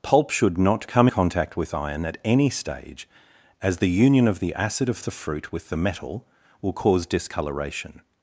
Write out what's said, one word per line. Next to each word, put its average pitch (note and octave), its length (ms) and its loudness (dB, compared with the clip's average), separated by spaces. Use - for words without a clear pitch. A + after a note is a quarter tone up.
Pulp D3+ 280 4
should F#2 280 2
not F#2+ 300 2
come A#2+ 200 4
contact F2+ 500 0
with E2+ 180 -4
iron D2 300 -4
at D#2+ 200 -6
any B2+ 260 4
stage, C#2+ 580 -10
as F#2 160 0
the G2 100 2
union A#2+ 400 6
of F#2 100 0
the F2 160 -4
acid G#2+ 340 -2
of - 160 -6
the A#2 60 -4
fruit - 400 -8
with - 180 -8
the - 80 -6
metal F2 480 -4
will F#2+ 120 -4
cause F#2 340 2
discoloration. D2 920 -6